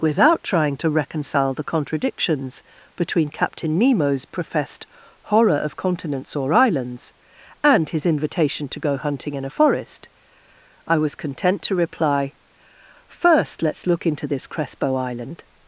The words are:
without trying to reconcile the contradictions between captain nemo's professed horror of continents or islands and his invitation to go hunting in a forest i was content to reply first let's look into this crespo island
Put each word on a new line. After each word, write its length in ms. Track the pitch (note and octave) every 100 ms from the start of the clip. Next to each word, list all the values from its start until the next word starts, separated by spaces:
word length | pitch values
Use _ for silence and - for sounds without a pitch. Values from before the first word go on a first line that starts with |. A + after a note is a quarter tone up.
without 400 | D#3 D3 C4 D#4+
trying 360 | - F3 D3+ C#3
to 120 | D#3+
reconcile 640 | D3+ C#3 D#3 C#3+ D3 C3+
the 100 | C3
contradictions 1000 | D3 D#3+ C#3+ D#3 C4 - - C#3+ C3+ - _ - -
between 340 | - E3+ F3 D3
captain 480 | - F#3 - D#3+ D#3+
nemo's 480 | C4 A3 C#3+ C#3
professed 640 | - - - D#3 C#3+ - - - - _
horror 320 | - G#3+ A3+ D3
of 180 | D3+
continents 600 | - F#3 F3+ D#3+ C3+ -
or 180 | D3 C3+
islands 600 | F#3+ B3+ D3+ B2 B2 - _ _ - - -
and 240 | D4+ A3+ D#3
his 200 | D#3+ F3
invitation 600 | D3+ D3 - D3+ - D3
to 100 | D3
go 180 | D3 C#3
hunting 380 | D3 C#3 D3
in 100 | C#3
a 60 | C3+
forest 580 | - D4+ C3+ A#2+ - - _ _ _ _ _ _ _ -
i 120 | D#3+
was 180 | D3+ -
content 460 | D3 C3+ F3+ G3+
to 120 | -
reply 600 | F#3 E3+ - D#3 C#3+ C#3 _ _ _ _ - - - _
first 520 | - F4 D4+ - -
let's 260 | D#3+ - F3+
look 200 | E3+ E3+
into 180 | D3+
this 220 | C#3 C3+ -
crespo 480 | - D3 - C#3
island 480 | C3 B2+ A#2+ A#2+ E3 - _